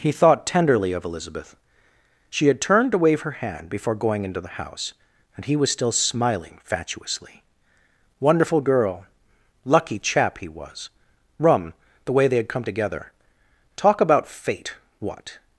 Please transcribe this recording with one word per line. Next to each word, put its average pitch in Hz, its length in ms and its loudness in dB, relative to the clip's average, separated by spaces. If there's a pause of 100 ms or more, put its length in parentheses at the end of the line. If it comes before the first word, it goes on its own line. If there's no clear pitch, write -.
He 151 100 0
thought 151 360 4
tenderly 120 460 2
of 87 120 -6
Elizabeth. 82 500 -10 (720)
She - 200 0
had 135 120 4
turned 226 320 2
to 208 60 0
wave 160 240 4
her 147 160 -8
hand 85 320 -10
before 101 240 -4
going 107 320 -2
into 92 160 -6
the 95 160 -14
house, - 380 -10 (400)
and 101 100 -12
he 143 100 0
was 143 140 2
still 120 220 -2
smiling 117 760 -2
fatuously. - 760 -8 (760)
Wonderful 156 420 2
girl! 113 440 0 (580)
Lucky 131 360 0
chap - 400 0
he 95 80 -12
was! 78 420 -16 (480)
Rum, 117 380 2 (300)
the - 80 -4
way 135 140 4
they 127 100 2
had 113 120 -2
come 123 140 -6
together! 104 500 -6 (640)
Talk 208 240 2
about 175 260 4
Fate, - 500 -8 (240)
what? - 400 -10 (180)